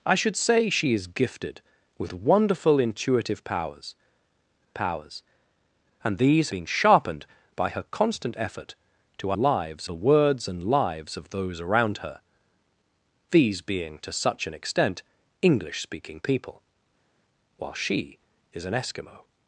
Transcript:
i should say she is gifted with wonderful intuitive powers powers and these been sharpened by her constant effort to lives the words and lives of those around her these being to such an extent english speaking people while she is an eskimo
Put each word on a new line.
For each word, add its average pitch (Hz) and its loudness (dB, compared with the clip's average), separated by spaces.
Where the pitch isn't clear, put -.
i 180 4
should 196 0
say 226 2
she 139 2
is 98 0
gifted 87 -4
with 87 -6
wonderful 160 4
intuitive 113 0
powers 80 -8
powers 82 -6
and 101 -2
these 147 4
been 87 -8
sharpened 113 4
by 92 0
her 95 -6
constant - -2
effort - -8
to 98 -4
lives 92 -2
the 85 -8
words 143 4
and 87 -6
lives 92 -2
of 80 -14
those 92 -6
around 104 2
her 73 -10
these 113 4
being 82 -6
to - -12
such - -2
an 80 -8
extent 101 -2
english 110 4
speaking 78 -12
people - -4
while - -10
she - -4
is 85 -10
an 92 -4
eskimo - -8